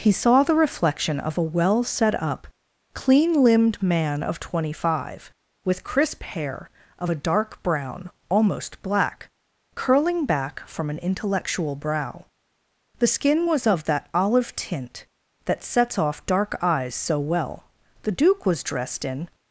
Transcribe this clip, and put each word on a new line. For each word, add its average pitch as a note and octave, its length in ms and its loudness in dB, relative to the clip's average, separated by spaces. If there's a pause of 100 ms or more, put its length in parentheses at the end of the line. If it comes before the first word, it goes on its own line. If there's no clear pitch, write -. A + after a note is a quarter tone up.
He G#3+ 100 4
saw A#3+ 300 4
the D4+ 140 2
reflection E3 640 0
of - 180 -4
a D#3+ 140 -2
well F#3 320 2
set G#3+ 360 0
up, D3 280 -4 (480)
clean D#4 400 4
limbed A3+ 480 4
man D#3+ 400 0
of D#3+ 160 -4
twenty D#3+ 340 -4
five, - 560 -4 (340)
with F#3 200 -2
crisp - 400 -2
hair - 480 -8 (260)
of F3 140 -4
a E3 80 0
dark F3 480 -2
brown, D3 440 -4 (200)
almost G3 520 0
black, F#3+ 480 -2 (460)
curling D#4 500 2
back C#3 420 -2
from D3+ 220 -4
an D3 100 -4
intellectual F3+ 760 -2
brow. D3 520 -6 (760)
The A#3 80 4
skin D#4+ 400 0
was D#4 200 0
of F3+ 180 2
that - 280 -2
olive G#3+ 420 0
tint - 520 -8 (400)
that - 180 -2
sets A#3+ 320 0
off D3+ 300 -2
dark G3 340 0
eyes C#3+ 340 0
so - 240 -2
well. D3+ 460 -4 (380)
The G#3 80 -2
duke F4+ 340 2
was E3+ 180 2
dressed B2+ 400 -6
in C#3 280 -6 (200)